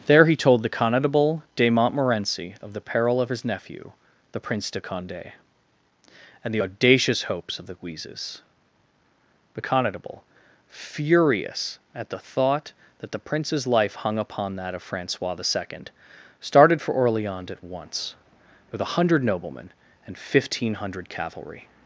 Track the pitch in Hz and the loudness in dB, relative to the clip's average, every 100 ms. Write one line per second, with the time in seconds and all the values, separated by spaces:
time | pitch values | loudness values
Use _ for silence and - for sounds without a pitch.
0 | - 151 160 156 139 120 113 - 117 123 | 8 8 8 6 6 6 4 0 2 2
1 | - 147 147 160 - - 120 117 120 139 | 2 4 2 0 -8 2 4 6 4 2
2 | 131 110 98 - 87 101 113 104 - 117 | 0 0 -2 -8 -10 -14 -12 -12 -4 0
3 | 120 127 123 123 120 95 - - - _ | 0 0 -2 -4 -4 -6 -10 -16 -18 _
4 | _ _ _ - - 107 - - - 92 | _ _ _ -12 -6 -6 -4 -8 -8 -10
5 | 90 90 - - _ _ _ _ _ _ | -8 -12 -14 -20 _ _ _ _ _ _
6 | _ - - - 117 107 95 98 123 131 | _ -20 -20 -10 -4 -2 -4 2 6 6
7 | - 117 - 90 - - 92 90 87 80 | 4 -2 -2 -6 -8 -14 -14 -12 -12 -12
8 | - - - - _ _ _ _ _ _ | -14 -14 -14 -14 _ _ _ _ _ _
9 | _ _ _ _ _ - - 131 120 87 | _ _ _ _ _ -12 0 2 2 -4
10 | - - _ _ _ _ _ - - - | -12 -16 _ _ _ _ _ -20 -12 -6
11 | 151 170 160 104 53 - - - _ - | 4 6 6 2 -2 -8 -10 -10 _ -12
12 | 110 - - - 131 143 - _ _ _ | -10 -10 -6 0 2 0 -4 _ _ _
13 | 107 - - 151 151 151 123 117 104 - | -10 -10 -4 -4 -2 -4 2 2 2 -2
14 | 110 110 107 - 98 95 92 90 - 92 | -4 -2 -4 -6 -6 -6 -8 -10 -8 -8
15 | 87 - 90 87 90 - - 78 - _ | -8 -6 -6 -6 -4 -4 -6 -14 -16 _
16 | - - - _ - 139 160 160 - 131 | -20 -20 -20 _ 4 8 8 6 0 0
17 | 123 110 104 92 92 95 87 90 78 - | 0 0 -4 -8 -10 -14 -12 -14 -10 -10
18 | - - _ _ _ _ _ 101 101 - | -10 -14 _ _ _ _ _ -8 -4 0
19 | 175 160 123 90 85 65 80 _ _ _ | 2 2 2 -2 -6 -12 -16 _ _ _
20 | - 95 - 143 - - 113 101 101 90 | -18 -16 0 0 2 -4 -4 -4 -6 -8
21 | 87 - 82 - 76 80 - _ | -10 -8 -8 -10 -14 -16 -20 _